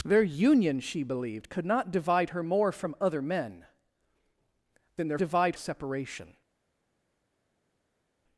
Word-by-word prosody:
Their 210 +3 +6
union, 190 - +4
she 145 +4 -4
believed, 125 -5 -6
could 180 -2 -5
not 220 0 0
divide 175 -1 +2
her 175 0 -4
more 195 +4 +2
from 180 -5 -7
other 185 -7 0
men, 120 - -4 1.3
than 170 -2 -3
their 150 -1 -2
divide 175 0 +2
separation. 135 -5 -8
175 Hz, 115 wpm, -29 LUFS, 140-190 Hz, 1.3 s, Their